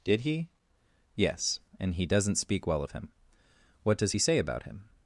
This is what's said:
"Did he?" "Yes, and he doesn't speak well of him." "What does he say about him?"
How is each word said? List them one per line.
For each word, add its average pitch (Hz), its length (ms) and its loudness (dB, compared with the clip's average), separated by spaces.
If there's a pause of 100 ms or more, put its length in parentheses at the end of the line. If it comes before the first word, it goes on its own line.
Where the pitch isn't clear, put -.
"Did 107 180 2
he?" 156 280 -2 (640)
"Yes, - 440 0 (200)
and 92 160 -2
he 92 100 0
doesn't 101 300 2
speak - 320 -2
well 78 180 0
of - 100 -8
him." - 180 -12 (720)
"What 107 140 2
does 101 160 0
he 104 80 -2
say 160 200 2
about 71 240 -2
him?" - 260 -16 (160)